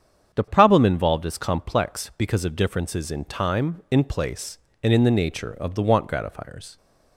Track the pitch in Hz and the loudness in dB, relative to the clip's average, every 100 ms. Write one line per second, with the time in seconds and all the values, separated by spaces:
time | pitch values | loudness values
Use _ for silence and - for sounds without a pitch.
0 | _ _ _ - 107 - 208 185 110 87 | _ _ _ -6 0 6 6 8 6 4
1 | 85 80 85 - - 87 - 120 - - | 2 0 -4 -6 -4 -4 0 -2 -2 -8
2 | - - 107 104 87 80 95 90 87 90 | -16 -6 -2 -2 -4 -2 -2 -2 -6 -6
3 | 80 73 71 - 92 98 147 170 _ 131 | -6 -8 -10 -6 -2 -2 -4 -6 _ 0
4 | 139 - 65 - - - _ _ 113 117 | 0 -4 -6 -8 -14 -16 _ _ 2 4
5 | 120 113 82 - 57 - 87 98 104 110 | 4 2 0 -4 -12 -10 -8 -2 2 2
6 | - 64 52 - - - - - _ _ | 0 -6 -6 -12 -16 -18 -20 -20 _ _
7 | _ | _